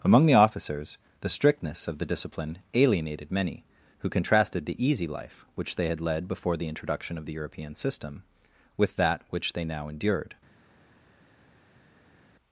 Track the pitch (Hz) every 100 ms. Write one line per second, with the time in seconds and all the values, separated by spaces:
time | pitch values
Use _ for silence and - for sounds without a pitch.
0 | 92 117 160 120 107 98 - 73 78 -
1 | _ _ 98 - 147 - 78 - - 73
2 | 82 87 - - 78 87 _ 120 135 92
3 | 78 76 73 95 90 - _ _ _ _
4 | 95 95 - 107 104 92 73 - 127 120
5 | 82 71 - - - - 90 - 85 80
6 | 82 80 92 - 92 82 80 78 - 78
7 | - 82 78 78 76 - 76 76 135 -
8 | 73 73 - _ _ _ _ - 104 -
9 | 85 85 - 87 - - 80 78 73 76
10 | 104 90 - - _ _ _ _ _ _
11 | _ _ _ _ _ _ _ _ _ _
12 | _ _ _ _ _